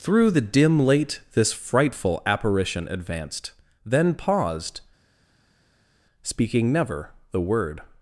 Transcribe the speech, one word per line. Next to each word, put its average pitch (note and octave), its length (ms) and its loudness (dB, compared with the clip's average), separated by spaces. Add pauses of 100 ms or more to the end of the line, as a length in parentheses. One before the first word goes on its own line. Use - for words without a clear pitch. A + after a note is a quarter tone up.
Through A3 300 4
the E3+ 100 2
dim C#3+ 400 4
late C#3+ 400 2 (140)
this - 180 2
frightful A#2+ 760 -2
apparition G2 640 -2
advanced, E2+ 640 -10 (340)
then D3+ 300 2
paused, F2+ 640 -4 (1400)
speaking A#2 500 0
never F2 400 -4 (200)
the F#2+ 80 0
word. F2 420 -2 (180)